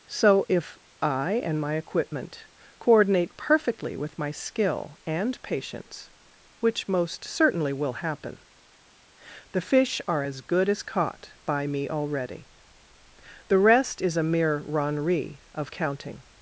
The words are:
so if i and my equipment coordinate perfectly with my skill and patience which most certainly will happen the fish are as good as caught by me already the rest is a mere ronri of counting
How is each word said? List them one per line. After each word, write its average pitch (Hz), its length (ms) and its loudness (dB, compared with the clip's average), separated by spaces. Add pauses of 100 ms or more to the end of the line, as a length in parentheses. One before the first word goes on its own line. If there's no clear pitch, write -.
so 196 420 4
if 175 300 0 (200)
i 147 340 0 (100)
and 151 180 -2
my 151 140 -2
equipment - 720 -4 (320)
coordinate 196 580 4
perfectly - 580 0
with 151 220 -6
my 147 140 -4
skill 151 760 -4
and 185 380 -2
patience - 680 -8 (500)
which 226 280 0
most 180 360 0
certainly 165 500 2
will 135 280 -4
happen - 380 -6 (1120)
the 185 100 -2
fish 262 460 2
are 156 160 0
as 139 180 -6
good 185 280 0
as 208 140 -2
caught - 500 -4 (140)
by 143 200 -2
me 143 220 -2
already 147 580 -4 (1000)
the 196 100 4
rest 226 420 6
is 165 160 0
a 165 60 2
mere 160 400 2
ronri 147 760 -2 (140)
of 147 180 -6
counting 143 520 -6 (200)